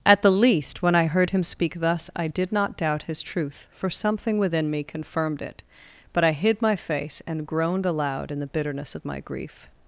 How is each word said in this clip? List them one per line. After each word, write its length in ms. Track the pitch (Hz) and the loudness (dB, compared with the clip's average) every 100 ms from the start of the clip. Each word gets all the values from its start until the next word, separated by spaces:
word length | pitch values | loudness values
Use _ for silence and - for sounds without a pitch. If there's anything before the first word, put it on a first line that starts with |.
At 180 | - 202 | 6 6
the 80 | 202 | 6
least, 500 | 190 247 170 - - | 6 6 4 0 -2
when 140 | 175 | 2
I 100 | 175 | 4
heard 280 | 165 175 180 | 2 2 2
him 120 | 190 | 2
speak 360 | 175 - 165 170 | 0 0 -2 0
thus 300 | 165 170 - - | -2 -2 -4 -6
I 120 | 160 | -4
did 260 | 165 185 | -2 -2
not 240 | 208 202 - | 0 -2 -2
doubt 260 | 160 151 | -2 -2
his 180 | - 156 | -4 -6
truth, 460 | - 180 147 - - | -4 -4 -4 -8 -20
for 200 | - 190 | -6 -4
something 480 | - 214 214 226 208 | -2 -2 0 0 0
within 320 | 190 160 151 | 2 0 0
me 120 | 151 | -2
confirmed 600 | 147 160 156 165 156 151 | -6 -10 -6 -2 -2 -4
it, 200 | - - _ - - - - | -8 -12 _ -20 -20 -20 -4
but 100 | - | 2
I 100 | 165 | 2
hid 300 | 147 208 214 | 4 0 2
my 140 | 220 202 | 0 0
face 440 | - 143 151 - - | -2 -4 -4 -8 -6
and 200 | 160 151 | -6 -2
groaned 380 | 160 165 190 | -2 0 0
aloud 460 | 185 156 143 135 143 | 0 0 -2 -4 -6
in 80 | 143 | -6
the 80 | 143 | -4
bitterness 480 | 156 147 139 143 | -4 -2 -6 -8
of 100 | - | -8
my 140 | 143 139 | -8 -8
grief. 500 | - 135 139 - - - | -8 -8 -8 -14 -20 -20